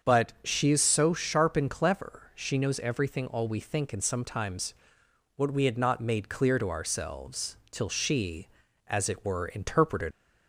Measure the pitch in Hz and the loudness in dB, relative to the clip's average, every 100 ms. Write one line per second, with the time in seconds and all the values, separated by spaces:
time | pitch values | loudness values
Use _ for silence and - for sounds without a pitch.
0 | - 120 113 - - - 143 147 - - | 6 4 4 -6 -4 0 2 4 4 4
1 | 156 170 - 151 160 160 139 - 165 196 | 4 2 0 2 4 2 -2 0 0 0
2 | - - - - - 135 135 131 117 120 | -6 -16 -20 -12 -2 0 0 0 -2 -2
3 | 139 - 131 117 113 110 - 156 143 104 | -2 -2 -4 -4 -2 -2 -2 -4 -2 -4
4 | - 123 123 117 104 90 - - _ _ | -2 -2 -4 -4 -4 -4 -8 -10 _ _
5 | _ _ _ - 139 139 135 117 123 120 | _ _ _ -4 0 2 2 2 0 0
6 | 117 110 - - 131 107 101 80 82 - | 0 -2 -4 0 2 2 0 -4 -4 -4
7 | 78 69 67 67 - - _ - 104 - | -6 -8 -10 -8 -8 -10 _ -6 -4 -2
8 | - 143 92 82 - _ _ _ - 104 | 0 0 -2 -6 -14 _ _ _ -4 -2
9 | 101 95 101 90 87 104 92 - 160 98 | -2 -2 -2 -2 -4 -6 0 4 4 2
10 | 80 - _ _ | -4 -8 _ _